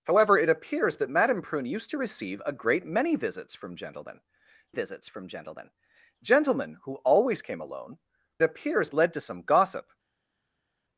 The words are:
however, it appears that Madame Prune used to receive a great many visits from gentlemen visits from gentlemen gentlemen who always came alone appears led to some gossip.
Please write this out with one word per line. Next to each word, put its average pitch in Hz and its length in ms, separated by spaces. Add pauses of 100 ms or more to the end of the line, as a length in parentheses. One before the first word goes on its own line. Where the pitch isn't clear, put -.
however, 202 340
it 160 120
appears 165 480
that 131 120
Madame 190 320
Prune 143 240
used 170 260
to 302 60
receive 107 480
a 147 60
great 143 340
many 254 300
visits 90 400
from 90 200
gentlemen 73 440 (520)
visits 98 380
from 95 180
gentlemen 80 420 (540)
gentlemen 226 580
who 135 140 (100)
always 202 380
came 87 180
alone 67 340 (480)
appears 170 500
led 160 200
to 147 80
some 90 220
gossip. - 500 (1040)